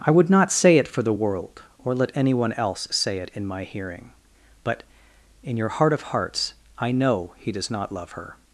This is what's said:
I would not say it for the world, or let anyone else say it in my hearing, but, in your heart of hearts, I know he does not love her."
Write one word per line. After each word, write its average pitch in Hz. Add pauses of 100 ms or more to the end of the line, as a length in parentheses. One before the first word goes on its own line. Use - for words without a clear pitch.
I 151
would 165
not 190
say 175
it 127
for -
the 110
world, 101 (220)
or 127
let 127
anyone 127
else 104
say 98
it 90
in 101
my 95
hearing, 95 (520)
but, - (600)
in 120
your 110
heart 156
of 139
hearts, - (240)
I 120
know 123
he -
does 95
not 101
love 90
her." - (160)